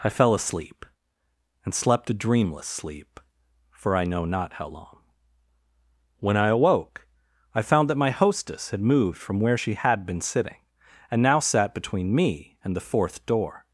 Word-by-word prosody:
I - - +2
fell - - +4
asleep, - - -4 0.8
and - - -5
slept 120 -1 +2
a 120 - 0
dreamless 105 -7 0
sleep, 75 -1 -9 0.5
for 95 +8 -2
I 90 - +2
know 90 -1 -3
not 90 0 -4
how - - -9
long. - - -18 1.2
When 100 0 0
I 105 0 +4
awoke, 110 +2 +2 0.5
I 110 - +1
found 150 +7 +4
that 155 -1 0
my 140 -1 +3
hostess 195 +8 0
had 100 - -4
moved 115 - +2
from 95 - -4
where 120 +3 +3
she 115 -2 -2
had 100 -1 +1
been 90 -1 -6
sitting, - - -2 0.5
and 120 0 +2
now 135 +4 +6
sat 100 -8 +2
between 95 +2 -4
me 95 - -1
and 95 -1 -4
the 90 - -4
fourth - - -3
door. - - -2
105 Hz, 170 wpm, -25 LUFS, 90-120 Hz, 1.2 s, now